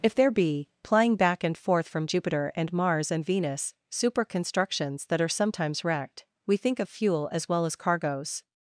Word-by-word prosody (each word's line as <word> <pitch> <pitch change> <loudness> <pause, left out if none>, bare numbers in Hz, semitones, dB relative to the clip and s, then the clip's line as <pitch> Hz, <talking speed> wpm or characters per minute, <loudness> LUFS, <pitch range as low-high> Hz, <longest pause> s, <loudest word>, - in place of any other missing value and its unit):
If 225 -1 +3
there 270 +1 +6
be, 155 -8 +1
plying 225 +1 +5
back 180 -3 +3
and 165 -1 0
forth 175 -2 +1
from 155 -1 -4
Jupiter 155 -4 -1
and 165 0 -3
Mars 175 -4 +1
and 160 -1 -1
Venus, 155 -5 -2 0.2
super 240 -1 +1
constructions 175 -6 -2
that 165 0 +1
are 165 - +2
sometimes 165 -6 -1
wrecked, 160 -5 -3 0.2
we 200 +1 +4
think 255 +5 -1
of 200 -3 -2
fuel 175 -10 0
as 165 +1 -3
well 170 -1 +2
as 160 - -2
cargoes. 155 -5 -2
175 Hz, 190 wpm, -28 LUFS, 155-195 Hz, 0.2 s, there